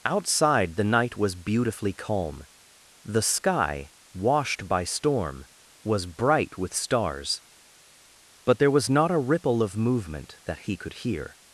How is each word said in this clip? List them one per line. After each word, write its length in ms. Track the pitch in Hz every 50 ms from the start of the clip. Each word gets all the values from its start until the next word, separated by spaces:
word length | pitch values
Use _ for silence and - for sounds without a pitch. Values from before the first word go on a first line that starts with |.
| _
Outside 720 | 120 165 208 - - - - 160 151 147 120 95 82 80
the 60 | 95 101
night 360 | 104 117 117 120 120 -
was 180 | - 104 101 90
beautifully 560 | 90 85 104 107 117 123 113 - - - 101
calm. 540 | 95 - - - 107 98 87 78 71 69 71 - - - - - - _ _ - _ - -
The 180 | - 104 110
sky, 680 | 107 - - - - 190 185 151 92 73 73 71 71 - - - - - -
washed 540 | 90 95 120 143 151 131 - - - 101
by 180 | 87 98 92 90
storm, 600 | - - - - 147 143 120 87 73 67 67 65 - - - - - - - -
was 220 | 107 110 101 90
bright 520 | 90 82 - 117 135 156 143 90 - -
with 160 | - 92 87 -
stars. 680 | - - - 131 120 104 82 69 69 71 - - - - - - - - - _ - - - - - - - - - _ - - - _
But 140 | 123 123 -
there 120 | 143 143
was 180 | 139 147 - 123
not 220 | 135 147 156 175
a 60 | 180
ripple 440 | 160 127 123 156 170 - 143 120 117
of 140 | 113 101 92
movement 640 | 107 110 120 127 120 98 80 76 71 64 - - - -
that 140 | - 82 -
he 180 | - - 101
could 160 | - - - -
hear. 460 | - - 127 101 76 69 - - - - -